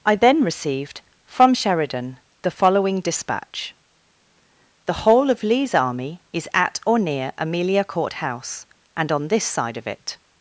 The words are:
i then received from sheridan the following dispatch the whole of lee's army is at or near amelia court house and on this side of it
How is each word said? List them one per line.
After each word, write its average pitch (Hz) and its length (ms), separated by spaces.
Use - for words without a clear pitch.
i 214 120
then 254 300
received 143 580
from 254 280
sheridan 139 680
the 180 80
following 190 500
dispatch - 760
the - 200
whole 254 260
of 233 120
lee's 247 300
army 127 480
is 165 200
at - 320
or 233 140
near 143 400
amelia 175 440
court 170 320
house 127 520
and 156 160
on 147 180
this 220 160
side 117 320
of 113 100
it - 320